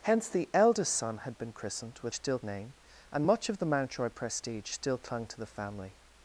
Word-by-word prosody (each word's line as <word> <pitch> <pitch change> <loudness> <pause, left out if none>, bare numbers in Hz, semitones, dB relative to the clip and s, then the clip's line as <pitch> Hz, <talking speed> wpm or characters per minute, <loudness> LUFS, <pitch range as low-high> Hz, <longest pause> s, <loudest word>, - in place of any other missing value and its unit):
Hence 220 +1 +4
the 180 -5 0
eldest 210 -1 +7
son 115 -2 0
had 115 +1 -9
been 115 0 -8
christened 115 +4 -7
with 120 -2 -4
still 130 0 -1
name, 105 +5 -8 0.4
and 145 +1 +1
much 220 +3 +5
of 210 - -1
the 180 - -1
Mountjoy 135 -5 +1
prestige 115 -3 -5
still 130 -3 -1
clung 120 -3 -6
to 115 - -11
the 110 - -7
family. 100 -2 -9
120 Hz, 200 wpm, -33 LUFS, 110-165 Hz, 0.4 s, eldest